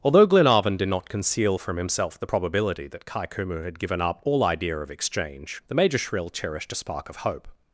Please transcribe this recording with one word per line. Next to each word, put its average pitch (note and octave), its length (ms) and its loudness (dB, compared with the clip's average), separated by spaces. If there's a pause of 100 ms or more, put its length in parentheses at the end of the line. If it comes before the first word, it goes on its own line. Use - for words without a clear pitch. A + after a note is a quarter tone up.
Although E3+ 220 8
Glenarvan B2 520 6
did G2 120 0
not F#2 200 -2
conceal G2+ 500 0
from F2+ 180 -6
himself F2 420 -4
the - 60 -6
probability F2+ 640 -2
that - 180 -14
Kai F#2+ 220 -6
Koumou F2 380 -6
had E2+ 160 -8
given F2 200 -2
up E2+ 220 0
all C#3+ 220 2
idea E2+ 340 0
of D2 120 -8
exchange, D2 760 -8
the - 80 -6
Major E3 220 2
shrill F2+ 320 -4
cherished - 440 -6
a - 20 -6
spark - 320 -8
of D#2 100 -14
hope. - 300 -6 (260)